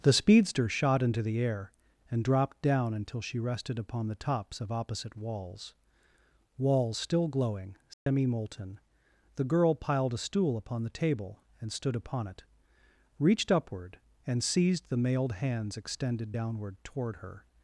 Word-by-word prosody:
The 140 Hz, -3 st, +8 dB
speedster 190 Hz, -, +7 dB
shot 130 Hz, +6 st, +3 dB
into 115 Hz, -2 st, +2 dB
the 110 Hz, +1 st, -1 dB
air 105 Hz, -6 st, -2 dB, 0.4 s
and 115 Hz, -1 st, 0 dB
dropped 135 Hz, +3 st, +2 dB
down 130 Hz, -6 st, +2 dB
until 105 Hz, +3 st, -6 dB
she 115 Hz, -, -5 dB
rested 120 Hz, +1 st, -3 dB
upon 115 Hz, 0 st, -5 dB
the 110 Hz, -, -4 dB
tops 120 Hz, -2 st, -4 dB
of 115 Hz, -2 st, -7 dB
opposite 115 Hz, -1 st, -5 dB
walls; 105 Hz, -5 st, -9 dB, 0.8 s
walls 130 Hz, -4 st, +2 dB
still 170 Hz, +4 st, +1 dB
glowing, 105 Hz, -9 st, -2 dB
semi 135 Hz, -1 st, 0 dB
molten. 105 Hz, -4 st, -4 dB, 0.6 s
The 140 Hz, -, 0 dB
girl 165 Hz, +3 st, +5 dB
piled 135 Hz, -3 st, 0 dB
a -, -, -3 dB
stool 180 Hz, -, +1 dB
upon 115 Hz, +2 st, -5 dB
the 115 Hz, -, -7 dB
table 105 Hz, -, -2 dB, 0.2 s
and 110 Hz, -, -8 dB
stood 125 Hz, +2 st, -2 dB
upon 115 Hz, -2 st, -5 dB
it, 95 Hz, -1 st, -14 dB, 0.7 s
reached 200 Hz, +7 st, +4 dB
upward, 95 Hz, -, -1 dB, 0.3 s
and 120 Hz, -2 st, 0 dB
seized 180 Hz, -2 st, +3 dB
the 125 Hz, -2 st, 0 dB
mailed 130 Hz, 0 st, +1 dB
hands 110 Hz, -1 st, -3 dB
extended 115 Hz, 0 st, -4 dB
downward 110 Hz, -3 st, -5 dB
toward 120 Hz, -7 st, -6 dB
her. -, -, -15 dB
120 Hz, 155 wpm, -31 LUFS, 110-135 Hz, 0.8 s, The